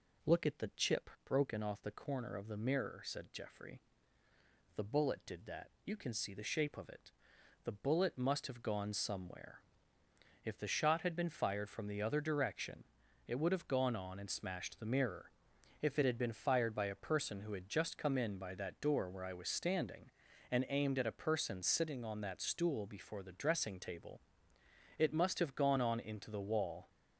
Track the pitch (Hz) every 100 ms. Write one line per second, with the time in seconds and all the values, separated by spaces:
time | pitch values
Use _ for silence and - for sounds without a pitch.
0 | _ _ - 170 151 - 104 - - -
1 | - - - 131 135 107 107 101 104 -
2 | - 135 107 101 107 107 117 139 101 92
3 | - - 98 - - - - - _ _
4 | _ _ _ _ _ _ _ - 104 139
5 | 147 90 - 85 110 80 - _ - 208
6 | 131 110 - 95 107 - 147 - 85 -
7 | - _ - - - - - 104 135 165
8 | 185 - 127 143 - 120 117 104 104 104
9 | - 98 90 82 - - - _ _ _
10 | _ _ - - 113 - 104 - 151 165
11 | 180 165 170 - 104 101 104 - 104 101
12 | 107 151 147 147 120 - - - - _
13 | - - - 127 160 180 - 131 127 110
14 | 92 95 98 - 98 90 - - 110 131
15 | 123 87 - - _ - - - 151 -
16 | 135 120 120 110 - 127 117 107 101 98
17 | - 156 - 101 104 101 92 151 165 -
18 | 147 135 113 95 92 92 95 - 151 139
19 | 92 92 92 90 87 - 170 190 110 -
20 | - _ - - - 123 131 139 143 131
21 | 117 - - 156 - 95 90 - 160 135
22 | 113 107 101 92 - - 170 127 101 104
23 | - 104 92 90 147 165 - 92 - 85
24 | 95 95 _ _ _ - - - - -
25 | 156 156 180 - 156 - 139 135 120 117
26 | - 107 - 104 101 110 92 85 - _
27 | _